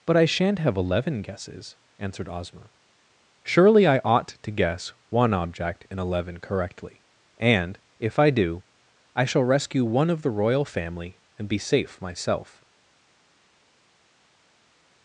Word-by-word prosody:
"But 165 0 +3
I 165 - +7
shan't 190 +4 +1
have 150 -11 0
eleven 105 - -1
guesses," - - -14 0.2
answered 100 -1 -9
Ozma. 85 0 -13 0.7
"Surely 205 +3 +7
I 135 -7 +5
ought 115 +3 +1
to 110 - -9
guess 90 -4 -2 0.2
one 120 -1 +3
object 85 0 -5
in 95 - -9
eleven 90 -1 -4
correctly; 95 -2 -7 0.3
and, 105 -5 +2 0.2
if 110 -2 -4
I 150 0 +7
do, 90 - 0 0.5
I 125 +1 +2
shall 135 +1 +2
rescue 135 0 +1
one 130 +8 +2
of 170 -2 -1
the 145 -3 -1
royal 115 +7 +1
family 85 -4 -9 0.2
and 105 - -9
be 105 - -1
safe 100 - -1
myself. - - -6
110 Hz, 135 wpm, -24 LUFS, 90-140 Hz, 0.7 s, I